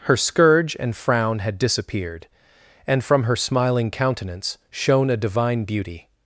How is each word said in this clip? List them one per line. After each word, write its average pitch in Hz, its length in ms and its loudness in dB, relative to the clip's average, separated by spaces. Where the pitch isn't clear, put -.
Her 127 120 2
scourge 160 600 4
and 120 160 -4
frown 113 440 0
had 101 200 -6
disappeared, 92 640 -4
and 135 160 2
from 139 200 2
her 120 120 2
smiling 123 560 0
countenance 101 680 -4
shone 135 400 2
a 120 60 2
divine 117 460 0
beauty. 98 460 -6